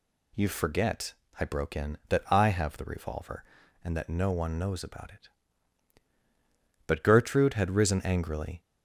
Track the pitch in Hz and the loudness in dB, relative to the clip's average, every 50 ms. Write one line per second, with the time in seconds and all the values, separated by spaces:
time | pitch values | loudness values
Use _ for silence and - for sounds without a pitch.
0 | _ _ _ _ _ _ - - 101 95 - - - 80 76 82 110 107 - - | _ _ _ _ _ _ -2 -2 -2 -2 0 -2 -2 0 0 0 0 0 -2 -4
1 | - - - _ _ _ _ - - - - 71 71 - - 78 73 73 76 - | -8 -14 -14 _ _ _ _ -8 -6 -4 -2 -4 -4 -4 -6 -6 -6 -6 -8 -10
2 | _ _ 92 87 - - 95 98 107 110 92 85 78 78 - - - - - - | _ _ 0 0 2 4 4 4 6 4 2 0 -2 -4 -4 -8 -10 -10 -10 -8
3 | - - - - - - - - _ _ - - _ _ _ _ - 87 82 82 | -8 -8 -8 -8 -10 -12 -14 -14 _ _ -20 -20 _ _ _ _ -8 -4 -4 -4
4 | - - 82 85 92 98 92 85 82 82 80 85 92 101 95 90 - - - - | -4 -4 -2 -2 0 0 0 -2 -2 -2 -2 -4 -4 -4 -6 -6 -10 -12 -14 -16
5 | - - - - _ - _ _ _ _ _ _ _ _ _ _ _ _ _ _ | -16 -16 -20 -20 _ -20 _ _ _ _ _ _ _ _ _ _ _ _ _ _
6 | _ _ _ _ _ _ _ _ _ _ _ _ _ _ _ _ _ - 80 78 | _ _ _ _ _ _ _ _ _ _ _ _ _ _ _ _ _ -2 -2 2
7 | - 110 107 117 117 - - 139 139 139 - 104 95 90 92 104 107 92 98 92 | 6 6 6 6 6 4 2 2 2 4 2 0 -2 2 2 2 4 4 2 0
8 | - 92 92 90 82 80 78 76 78 80 82 85 _ _ _ _ | 0 0 0 0 0 -2 -4 -6 -6 -8 -10 -14 _ _ _ _